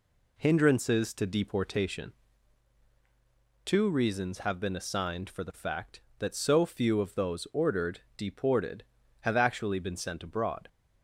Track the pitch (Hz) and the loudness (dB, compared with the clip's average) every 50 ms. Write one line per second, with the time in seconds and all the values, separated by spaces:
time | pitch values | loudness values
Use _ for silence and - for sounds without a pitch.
0 | _ _ _ _ _ _ _ _ - 151 165 160 151 151 135 117 - - 117 113 | _ _ _ _ _ _ _ _ 2 4 4 6 6 6 6 4 2 2 2 2
1 | 113 - - - 110 95 92 104 98 - - 98 92 - - 107 98 90 - - | 2 0 -2 -4 -4 0 0 -2 -2 0 -2 -2 -2 0 0 -2 -2 -2 -4 -8
2 | 67 57 - _ _ _ _ _ _ _ _ _ _ _ _ _ _ _ _ _ | -10 -12 -16 _ _ _ _ _ _ _ _ _ _ _ _ _ _ _ _ _
3 | _ _ _ _ _ _ _ _ _ _ _ _ _ - - 196 214 208 165 135 | _ _ _ _ _ _ _ _ _ _ _ _ _ 0 2 2 2 2 2 2
4 | 120 110 95 95 95 92 92 - - 104 95 90 104 98 92 87 - - - 101 | 2 2 0 -2 -4 -6 -6 -4 -4 -4 -2 -2 -4 -4 -4 -4 -6 -4 -2 -2
5 | 92 87 85 87 95 - - - 90 - - - - 82 78 80 - - - - | -2 -2 -4 -6 -8 -8 -8 -10 -10 -10 -10 -8 -6 -6 -6 -6 -8 -12 -20 -20
6 | _ _ _ _ 104 98 - - - - 143 160 170 - - - 123 113 110 107 | _ _ _ _ -6 -6 -4 -2 2 4 4 4 4 2 -2 0 2 2 4 2
7 | 101 95 - - 98 90 85 85 - - - 143 165 160 107 90 85 87 90 - | 0 0 -2 -2 -2 -2 -2 -6 -8 -6 -2 0 0 0 0 0 -2 -2 -4 -8
8 | _ _ _ - 104 98 - - - 135 131 113 90 - - 101 - _ _ _ | _ _ _ -8 -8 -8 -6 -2 0 2 2 2 0 -2 -8 -12 -16 _ _ _
9 | _ _ _ _ - 113 110 120 120 120 - - 113 104 98 95 87 98 87 85 | _ _ _ _ -2 2 4 4 4 2 2 -2 -4 -2 -2 -2 -2 -4 -6 -6
10 | - 92 87 80 - 85 - 110 113 98 - - - - _ _ _ _ _ _ | -6 -8 -8 -8 -12 -8 -4 -2 -2 -2 -4 -6 -12 -20 _ _ _ _ _ _